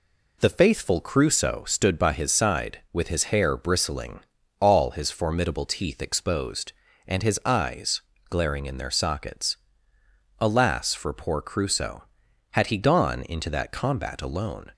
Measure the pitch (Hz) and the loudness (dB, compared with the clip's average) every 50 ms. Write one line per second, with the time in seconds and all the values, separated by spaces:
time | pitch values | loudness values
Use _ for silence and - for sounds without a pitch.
0 | _ _ _ _ _ _ _ _ - 104 - - 170 220 208 - - - 92 80 | _ _ _ _ _ _ _ _ 2 2 6 6 6 6 6 2 0 0 0 0
1 | - - - 131 147 160 - - - 65 57 - - - - - - 98 87 76 | 0 2 4 4 4 4 4 2 0 0 -2 -4 -4 -6 -2 2 4 2 4 4
2 | 87 80 76 80 76 71 - - 113 104 90 69 57 53 - - - _ - 85 | 2 2 2 0 -2 0 2 2 2 2 2 0 -2 -6 -10 -16 -20 _ -4 -4
3 | 82 - 82 80 - - - 107 95 76 67 64 - 85 90 87 - - 73 65 | -2 -2 -2 -2 0 2 2 2 2 2 0 -2 0 0 0 0 0 -2 -4 -6
4 | 58 60 50 - - _ _ _ _ _ _ _ 98 101 101 87 67 62 - 85 | -8 -10 -14 -16 -18 _ _ _ _ _ _ _ 4 6 6 6 4 2 -2 -4
5 | 73 - - - 87 80 82 87 85 - 67 - 71 - - - 101 80 - - | -6 -6 -4 -2 -2 0 0 0 0 0 -2 -4 -4 -6 -4 -4 -4 -6 -4 -6
6 | - - - - _ 95 87 73 65 58 - - - - _ _ _ _ _ _ | -8 -4 -4 -4 _ -2 -2 -2 -2 -4 -6 -8 -10 -10 _ _ _ _ _ _
7 | _ - 95 95 104 113 101 - _ 120 127 110 78 62 60 60 - - - - | _ -6 -4 0 0 0 0 0 _ 0 0 0 0 -2 -6 -6 -4 -4 -4 -4
8 | _ _ _ _ _ - 90 87 85 76 71 69 69 67 65 64 65 65 - - | _ _ _ _ _ -4 -2 0 0 0 -2 -4 -6 -6 -8 -6 -6 -4 -2 -2
9 | 90 82 73 71 - - - - - - - _ _ _ _ _ _ _ _ _ | 0 0 -2 -4 -6 -12 -10 -6 -6 -6 -6 _ _ _ _ _ _ _ _ _
10 | _ _ _ _ _ _ _ _ 113 110 107 123 127 101 67 60 - - - - | _ _ _ _ _ _ _ _ 0 2 4 4 4 4 0 -2 -4 -4 -6 -4
11 | - 78 71 - - 90 80 73 - - - 104 98 98 - - - - - 53 | -4 -6 -6 -4 -4 -4 -4 -4 -4 -4 -2 -2 0 0 0 -2 -2 -6 -6 -12
12 | - _ _ _ _ _ _ _ _ _ - 113 107 - 117 95 110 135 165 180 | -18 _ _ _ _ _ _ _ _ _ 0 0 2 2 0 2 4 4 6 6
13 | 110 65 60 64 64 - 82 80 - 80 73 71 - - - - - 139 143 - | 4 2 0 -4 -6 -6 -6 -6 -4 -2 -2 -4 -4 -4 -6 -4 -2 -2 -2 -2
14 | 117 - 65 - 71 65 71 90 110 101 64 50 - - - | -4 -8 -8 -8 -8 -6 -4 -4 -4 -4 -6 -10 -12 -16 -20